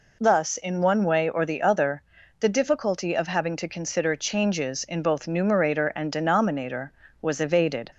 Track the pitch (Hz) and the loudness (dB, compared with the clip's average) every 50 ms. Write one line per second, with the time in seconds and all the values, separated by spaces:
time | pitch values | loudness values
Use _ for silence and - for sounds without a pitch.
0 | _ _ _ _ 220 220 196 160 160 - - - - 185 180 180 180 185 196 214 | _ _ _ _ 4 4 6 4 2 -2 -8 -6 -4 -4 0 2 4 4 4 4
1 | 202 170 160 160 160 160 - 165 165 156 156 - - 190 208 180 147 143 143 147 | 2 4 2 2 2 0 0 -2 -2 -2 -2 0 2 2 4 4 2 0 0 -6
2 | _ _ _ - - _ _ _ - 214 196 262 269 - 302 294 - 208 185 - | _ _ _ -20 -20 _ _ _ -2 0 2 0 2 2 0 0 2 -2 -2 -2
3 | 190 175 170 - 165 175 180 180 165 170 170 - - 165 - 175 170 - - 180 | -2 -2 -2 -2 -2 0 -2 -2 -2 -2 -4 -4 -8 -8 -8 -8 -8 -4 -4 -2
4 | 160 160 156 147 - - - 208 208 208 185 170 139 131 135 135 - - 170 170 | 0 0 -2 -2 -4 -4 -2 0 0 0 0 -2 -4 -4 -4 -8 -8 -6 -6 -2
5 | 156 170 156 143 - 165 165 175 185 208 214 190 160 151 151 151 151 151 - - | 0 0 0 0 -2 -4 -2 0 2 2 2 2 2 2 2 0 -2 -2 -2 -4
6 | 156 156 139 156 160 160 170 202 226 190 147 139 127 127 131 127 135 139 _ _ | -6 -4 -4 -2 0 2 2 2 2 0 -2 -4 -6 -6 -8 -8 -8 -12 _ _
7 | - - _ _ - 160 147 139 156 147 170 175 165 156 143 117 117 - - | -20 -20 _ _ -4 -4 -2 -2 0 2 4 2 2 2 -2 -4 -8 -10 -16